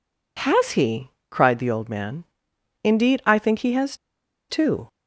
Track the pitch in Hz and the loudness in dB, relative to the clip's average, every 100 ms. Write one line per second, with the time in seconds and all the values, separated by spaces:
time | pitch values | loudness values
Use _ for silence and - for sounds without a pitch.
0 | _ _ _ - 262 427 480 - 120 117 | _ _ _ -6 2 2 2 0 0 -2
1 | 131 _ _ - 131 120 123 110 110 104 | -10 _ _ 2 4 4 -2 -4 -6 -6
2 | 101 147 - _ _ _ _ _ 214 220 | -6 -10 -16 _ _ _ _ _ 0 2
3 | 247 262 - 214 220 220 254 247 277 - | 2 2 2 2 0 -2 -2 -2 -4 -8
4 | _ _ _ _ _ - 311 113 113 _ | _ _ _ _ _ -2 0 -2 -6 _